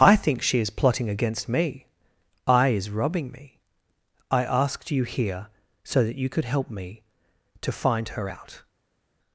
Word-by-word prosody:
I 205 - +11
think 150 - 0
she 125 - +3
is 110 -3 0
plotting 125 0 +2
against 110 +2 -2
me; 135 +1 -1 0.6
I 125 +1 +7
is 105 -4 -1
robbing 140 - -2
me. 135 +1 -19 0.7
I 130 -1 +4
asked 135 +6 0
you 135 -5 +1
here 105 -5 -3 0.3
so 130 - +3
that 115 +2 -3
you 130 -1 -1
could 155 +3 -2
help 135 +1 -2
me 100 +1 -10 0.6
to - - -2
find 115 -1 0
her 105 -4 -5
out." 95 - -11
125 Hz, 160 wpm, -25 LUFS, 110-135 Hz, 0.7 s, I